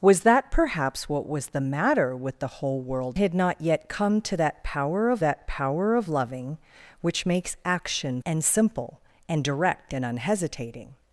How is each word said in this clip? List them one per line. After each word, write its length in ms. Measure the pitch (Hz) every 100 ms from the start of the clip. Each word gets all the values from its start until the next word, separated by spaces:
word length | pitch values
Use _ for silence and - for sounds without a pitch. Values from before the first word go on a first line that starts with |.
Was 200 | 190 185
that 280 | 226 247 -
perhaps 580 | - 320 175 135 - -
what 220 | 147 -
was 180 | 147 -
the 140 | 143
matter 560 | 135 143 220 277 131 127
with 220 | 131 -
the 80 | 131
whole 340 | - 139 135
world 380 | 127 131 127 139
had 160 | 196
not 260 | 180 180 -
yet 280 | 160 156 -
come 340 | - 208 214
to 140 | - 180
that 260 | 151 -
power 480 | - 147 143 185 233
of 140 | 240
that 260 | 156 135 -
power 500 | - 135 151 208
of 140 | 233 185
loving 500 | 147 120 127 127 156 _ - - -
which 240 | 170 -
makes 320 | 180 180 - -
action 560 | 180 180 - - 143 127 147
and 180 | 160
simple 560 | - - 220 - 123 - _ _ -
and 140 | 160
direct 520 | 143 139 180 - -
and 100 | 135
unhesitating. 920 | 123 120 139 208 165 - 117 113 - 135 _